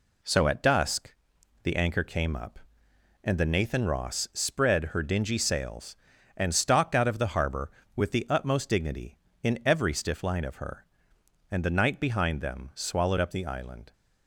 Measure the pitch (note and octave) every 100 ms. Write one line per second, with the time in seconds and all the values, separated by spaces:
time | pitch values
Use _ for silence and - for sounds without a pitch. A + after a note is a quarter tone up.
0 | _ _ - F#2+ D2+ C2 C3 B2+ D2 -
1 | - _ _ _ _ _ - E2+ F2 F2
2 | E2+ E2 E2 D2 B1 - - _ _ _
3 | _ _ G#2+ F2+ D#2+ E2 A2 C3 G#2 C2+
4 | B1 - - - - - C3+ F2 D#2+ F2
5 | D2+ G2 G#2+ A#2 - D#2 B1 A1+ - -
6 | _ _ _ - F#2 - - C3 D#3+ B2+
7 | A#2+ A2 A2+ F2 C#2+ C2+ C#2 - _ -
8 | G2+ A#2+ - D3 C3+ C3+ - G#2 D#2 C2
9 | A#1+ _ _ _ A#2 A#2 C3 D#3+ G2 -
10 | - - F#2+ F2+ C#2 - - - _ _
11 | _ _ _ _ _ F#2+ E2+ F2 A#2+ C3+
12 | C#3+ A2 E2+ D2+ C2+ C2 C2+ - - F2
13 | F2+ F#2 F2 F#2+ E2+ C2 B1+ A#1+ A#1+ _
14 | _ _